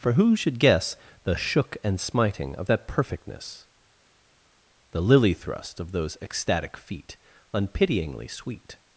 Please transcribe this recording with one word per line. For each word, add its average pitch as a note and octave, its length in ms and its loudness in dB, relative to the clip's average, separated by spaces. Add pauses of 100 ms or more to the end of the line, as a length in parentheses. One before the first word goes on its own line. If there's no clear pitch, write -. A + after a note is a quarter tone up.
For B2 120 2
who A3 220 6
should D3 280 0
guess A#2 340 4 (300)
The F#2 100 2
shook - 480 0
and G2 180 0
smiting G2+ 540 -2
of D#2+ 140 -6
that A2 200 0
perfectness? - 800 -6 (1300)
The E2 100 -2
lily A2 320 6
thrust - 460 -10
of E2+ 100 -10
those E2 320 -4
ecstatic E2 560 -4
feet - 380 -14 (360)
Unpityingly F#2+ 800 -2
sweet? - 480 -14 (180)